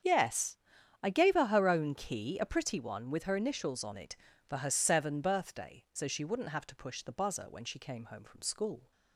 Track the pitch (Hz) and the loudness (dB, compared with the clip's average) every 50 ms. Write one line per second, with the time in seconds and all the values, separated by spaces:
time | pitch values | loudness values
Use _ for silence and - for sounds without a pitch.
0 | _ 359 359 262 135 113 - - - - - _ _ _ - - - _ _ _ | _ 6 6 6 6 4 2 -4 -4 -4 -6 _ _ _ -20 -20 -20 _ _ _
1 | - 196 190 302 349 392 381 349 277 208 214 214 190 185 175 165 151 147 143 - | -4 0 4 6 6 8 8 6 4 6 6 6 6 6 4 4 2 0 -4 -6
2 | - - 131 107 104 127 180 - - - - 339 - - - 165 117 110 101 101 | -6 -6 -4 -4 -4 -4 -2 -2 -4 0 0 -2 -2 0 -4 -4 -4 -4 -6 -6
3 | 117 127 143 165 - 190 196 196 214 277 277 - - 156 127 - - 104 101 101 | -4 -4 -4 -4 -2 0 -2 0 0 -2 -2 -2 -4 -4 -4 -4 -6 -8 -8 -10
4 | 76 - - _ - - _ _ _ _ 147 127 131 139 - - - - 170 156 | -12 -14 -16 _ -18 -20 _ _ _ _ -6 -4 -2 0 0 2 4 4 4 4
5 | 139 151 147 147 143 185 196 196 175 - - - - - - 127 _ _ _ - | 2 0 -4 0 0 0 0 0 -2 -6 -12 -12 -12 -12 -14 -20 _ _ _ -6
6 | 160 135 - - 147 156 220 247 220 - 147 151 - - - - - 131 - - | -4 -4 -4 -4 -4 -4 -4 -4 -4 -4 -6 -6 -6 -8 -18 -12 -12 -10 -10 -8
7 | - - - - 196 202 175 101 98 95 - 85 120 - - 131 - - 127 113 | -10 -8 -4 -2 -2 -2 -2 -4 -8 -10 -12 -10 -10 -10 -10 -10 -10 -10 -8 -8
8 | 117 - 110 104 101 - - - - - - - 214 220 151 117 - _ _ _ | -10 -12 -14 -16 -16 -18 -18 -8 -6 -6 -2 -2 -4 -4 -4 -8 -14 _ _ _
9 | _ _ _ | _ _ _